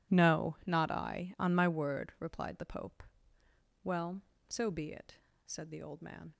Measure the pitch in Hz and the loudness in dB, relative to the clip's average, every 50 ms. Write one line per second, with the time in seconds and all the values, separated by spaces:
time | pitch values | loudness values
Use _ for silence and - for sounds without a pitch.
0 | _ _ 190 180 170 165 160 156 - 165 156 - - - 175 165 160 - - - | _ _ 8 8 10 8 8 6 2 -4 -6 -6 -4 0 2 2 2 2 0 -4
1 | - - - - 180 180 - - 185 180 175 180 180 175 165 156 147 143 139 - | -4 -4 -6 -6 -6 -8 -4 -2 0 2 4 4 4 4 2 0 -2 -2 -2 -4
2 | - - - _ 165 165 - - - - - - 175 - - - - - - _ | -6 -8 -10 _ -8 -8 -6 -6 -8 -8 -6 -10 -10 -10 -8 -10 -10 -10 -14 _
3 | - - _ _ _ _ _ _ _ _ _ _ _ _ _ _ _ 190 180 170 | -20 -20 _ _ _ _ _ _ _ _ _ _ _ _ _ _ _ -4 -2 -2
4 | 170 170 185 196 - _ _ _ _ _ - - 240 214 170 160 151 156 - - | -2 -4 -8 -10 -12 _ _ _ _ _ -6 -2 -2 -2 -2 -4 -6 -8 -10 -14
5 | - - - - _ _ _ _ _ - - - 156 160 156 156 - 151 147 160 | -16 -18 -20 -20 _ _ _ _ _ -12 -12 -12 -10 -10 -10 -12 -10 -10 -12 -12
6 | 165 165 - - 165 165 - | -14 -16 -14 -14 -16 -16 -16